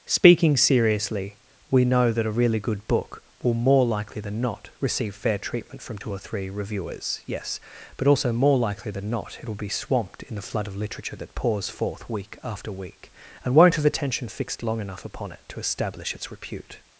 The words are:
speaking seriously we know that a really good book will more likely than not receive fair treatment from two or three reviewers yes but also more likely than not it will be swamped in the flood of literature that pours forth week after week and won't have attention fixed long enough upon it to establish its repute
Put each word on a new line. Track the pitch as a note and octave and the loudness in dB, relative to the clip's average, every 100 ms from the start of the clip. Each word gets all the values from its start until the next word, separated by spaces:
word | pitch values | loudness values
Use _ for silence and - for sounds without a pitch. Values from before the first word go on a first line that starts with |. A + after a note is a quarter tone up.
| - | -4
speaking | - F3+ F3 D#3+ C#3 | 8 8 10 6 4
seriously | - B2+ A2+ G#2+ - G#2 F#2+ - _ _ _ | 4 4 4 2 -2 -4 -6 -10 _ _ _
we | C3 | 4
know | B2 B2+ A#2+ | 4 4 4
that | A2+ | 2
a | A2 | 0
really | A2 A#2+ A2 | 2 2 2
good | G#2 G#2 - | -2 -4 0
book | A#2 - - _ _ | -2 -2 -16 _ _
will | B2+ | 0
more | A#2 B2 C#3 | 2 4 6
likely | B2 G#2 G#2 - | 4 0 -4 -8
than | G#2 G#2+ | -6 -2
not | B2 F#2+ - - | -2 -4 -12 -4
receive | C3+ - A2 | -4 -2 -4
fair | - A#2+ G2+ | -2 -2 -2
treatment | - A#2+ - A#2 | -4 -6 -8 -14
from | - G#2+ | -10 -10
two | A2 | -8
or | G2 | -8
three | - G#2 F#2+ | -6 -6 -4
reviewers | G2+ G2+ G#2 E2 G1+ - - | -6 -4 -4 -6 -8 -8 -8
yes | - G#2 - - - - - - | -6 -8 -6 -10 -12 -20 -18 0
but | B2+ | 4
also | C#3+ B2+ | 4 2
more | A#2 C#3+ C3+ | 2 4 4
likely | A2 G2+ A2+ | 2 -2 -6
than | G2+ G2+ | -6 -4
not | A2 - - | -4 -6 -10
it | A#2 | -8
will | |
be | G#2 G2+ | -6 -6
swamped | - - C3 G2 - | -6 0 0 0 -10
in | - | -10
the | G#2 | -10
flood | - A2 G#2 | -4 -4 -4
of | |
literature | G2 G#2 - - - | -6 -6 -6 -10 -10
that | - | -8
pours | - B2 G#2 - | -2 0 -2 -4
forth | - G#2+ D#2 - | -4 -4 -4 -6
week | G#2+ G2 - | -6 -8 -12
after | B2 G2+ - | -10 -8 -8
week | F#2+ F#2+ - - - - - | -8 -10 -12 -20 -20 -20 -8
and | B2+ | 4
won't | C3+ F3 E3+ | 8 8 8
have | D3 | 2
attention | - C#3 - A#2 | 2 -4 -4 -8
fixed | - B2 - | -6 -6 -4
long | A#2 A2+ | -4 -4
enough | G2 F2+ | -6 -8
upon | G#2 - G2 | -12 -10 -10
it | - - | -10 -12
to | - | -8
establish | - - G#2 F2+ E2+ | -6 -4 -4 -4 -8
its | - - | -8 -10
repute | - - G2+ - - _ | -12 -10 -10 -10 -20 _